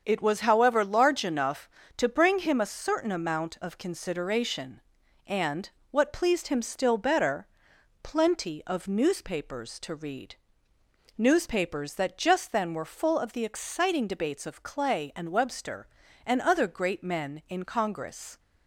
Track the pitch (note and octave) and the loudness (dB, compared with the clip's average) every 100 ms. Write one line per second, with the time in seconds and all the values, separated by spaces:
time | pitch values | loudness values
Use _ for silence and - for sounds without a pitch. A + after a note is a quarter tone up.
0 | - G#3+ G#3+ G#3 A3+ A3 B3 A#3 G3+ G#3+ | 0 0 2 2 4 6 6 4 2 4
1 | C#4 C#4 F#3+ D3+ C3+ D3 - _ - - | 4 4 -2 0 -2 -2 -14 _ -20 -2
2 | A#3+ C#4+ F4 G4 D#4+ C4 G3+ - - G4+ | -2 4 4 4 0 0 0 -4 -4 -2
3 | A3 F3+ E3 D#3+ E3 - F3+ - F#3 E3+ | -2 -2 -2 -2 -4 -8 -12 -8 -10 -8
4 | - F3 F3+ A3+ A#3 - C3+ - _ _ | -6 -4 -2 0 -2 -6 -8 -16 _ _
5 | _ _ - F#3+ D#3+ D3+ G3+ _ _ C#4 | _ _ -6 -2 0 -2 -8 _ _ 0
6 | D4 - F4 F4 - B3+ A3+ - B3+ A3+ | 0 2 2 2 0 -2 -2 0 2 2
7 | - D#4+ D#3 D3 - _ _ _ _ _ | 2 2 2 0 -8 _ _ _ _ _
8 | - D#4 E4 E4+ F#3 D3+ - F3+ - G3+ | -4 2 4 4 -4 -8 -4 -4 -2 2
9 | D4+ G4 - E3 - B2+ A2+ - - D#3 | 2 2 -4 -8 -6 -10 -10 -12 -10 -8
10 | D3+ C3+ G2 - _ _ _ _ _ _ | -8 -8 -14 -20 _ _ _ _ _ _
11 | _ - A#3 B3 - G#3+ E3+ D3+ C#3+ - | _ 2 6 6 2 -2 -2 -4 -6 -4
12 | F#3 - D#4 F4+ - G#3 F3 D#3+ D#3+ - | -4 0 2 2 2 -2 -2 -4 -8 -2
13 | D#4+ D#4+ A#3 B3 A3 - - - F#4 E4 | 2 2 -2 -4 -6 -6 -10 0 0 2
14 | G#3 F#3 D#3 C#3 E3 - - - C#4+ F#3+ | -2 -2 -4 -4 -10 -12 -10 -2 0 0
15 | D3 - E3+ F#3+ B3+ - - G2 - _ | -2 -8 -2 0 0 -4 -10 -10 -12 _
16 | _ - - B3 C#4 F4 G3+ - F3+ G3+ | _ -14 -2 2 4 2 0 0 -2 -2
17 | F3+ E3+ C#3+ D3+ _ F#3 F3+ A#3 G#3+ F3+ | -4 -4 -4 -10 _ -8 -4 -2 -2 -4
18 | G#2 - - - _ _ | -10 -12 -18 -18 _ _